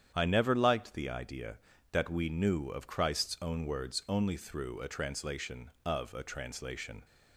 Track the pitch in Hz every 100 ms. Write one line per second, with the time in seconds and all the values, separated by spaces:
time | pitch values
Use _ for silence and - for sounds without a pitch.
0 | _ 90 85 101 120 123 120 117 101 -
1 | 67 62 62 65 57 55 - - _ 87
2 | 82 85 80 82 101 85 67 - - -
3 | 82 76 - - 85 82 76 69 65 -
4 | - 101 101 87 - 76 64 58 64 -
5 | 69 71 73 69 - 64 60 _ 87 73
6 | 62 64 - 71 62 - 65 64 - 55
7 | - _ _